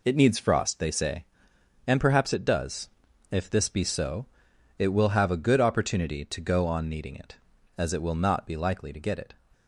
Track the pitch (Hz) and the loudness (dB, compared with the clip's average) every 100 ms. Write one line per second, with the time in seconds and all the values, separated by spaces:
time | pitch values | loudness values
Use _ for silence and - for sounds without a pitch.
0 | - 139 135 107 - 76 - - 80 - | 0 6 6 6 2 2 0 -4 -4 -2
1 | 76 - - _ _ _ _ _ - 131 | -4 -6 -12 _ _ _ _ _ -2 2
2 | 139 139 - 104 113 92 67 - - _ | 4 2 0 -2 0 0 -2 -10 -14 _
3 | _ _ _ 98 - 107 - 101 87 - | _ _ _ -4 0 -2 0 -2 -2 -2
4 | 71 85 139 _ _ _ _ - 98 101 | -4 -6 -10 _ _ _ _ -2 0 2
5 | 107 104 98 90 92 131 117 113 - 95 | 2 2 2 0 2 4 4 2 -2 -2
6 | 80 71 71 - 82 90 85 82 80 78 | -2 -6 -8 -8 0 0 0 -2 -4 -6
7 | 73 - - - _ _ _ - 85 82 | -8 -14 -18 -20 _ _ _ -6 -2 -2
8 | 82 80 98 87 - 80 87 92 73 76 | -2 0 0 0 -2 -4 -2 -4 -8 -8
9 | 90 98 - - _ _ | -6 -6 -10 -20 _ _